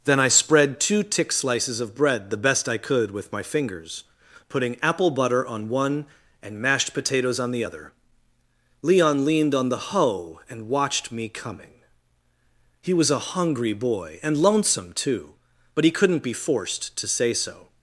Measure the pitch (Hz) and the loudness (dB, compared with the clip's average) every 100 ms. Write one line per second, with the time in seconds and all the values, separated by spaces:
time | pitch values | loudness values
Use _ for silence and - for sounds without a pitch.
0 | - 139 127 - - 156 143 127 - 208 | 4 4 6 4 6 6 6 2 0 0
1 | 202 - - - 131 120 135 113 117 117 | 0 -2 -2 -2 -2 -2 -2 -4 -6 0
2 | 143 120 98 104 127 131 - 113 - 131 | 2 2 -4 0 2 2 -2 -4 0 0
3 | 107 101 - 208 - 151 127 90 82 - | 0 -4 -8 -8 -4 -4 -4 -8 -12 -16
4 | - _ _ - _ 139 123 120 156 165 | -16 _ _ -20 _ -2 -2 0 -2 2
5 | 180 135 127 123 131 110 107 131 139 147 | 0 2 2 0 -2 -6 -4 -2 0 -2
6 | 147 - _ _ 101 104 127 135 - - | -6 -20 _ _ -14 -4 0 0 -2 -4
7 | - 135 127 123 123 123 107 78 76 _ | -2 0 0 -2 -4 -4 -6 -8 -18 _
8 | _ _ _ _ _ _ _ _ 151 185 | _ _ _ _ _ _ _ _ 2 4
9 | 156 143 139 156 151 135 127 120 - 196 | 4 2 2 2 2 2 0 -2 -2 2
10 | 139 95 85 82 - 113 110 139 139 - | 2 0 -8 -18 -16 -14 -4 -2 0 -2
11 | - 117 110 - 120 87 - - _ _ | -6 -8 -8 -8 -12 -12 -18 -20 _ _
12 | _ _ _ _ _ _ _ _ - 180 | _ _ _ _ _ _ _ _ 0 2
13 | 147 131 - 180 170 127 117 101 123 104 | 2 0 -2 -2 0 0 -2 -2 -2 -2
14 | 80 82 156 147 185 214 202 - 90 - | -6 -6 -2 4 4 4 2 -2 -4 -4
15 | 143 110 73 _ _ _ _ - 160 165 | -2 -2 -4 _ _ _ _ 2 4 4
16 | 196 160 127 113 - 123 90 - - - | 2 2 -2 -6 -2 -2 -2 -8 -8 -8
17 | 107 - 120 107 - 90 90 _ | -6 0 0 0 -6 -10 -20 _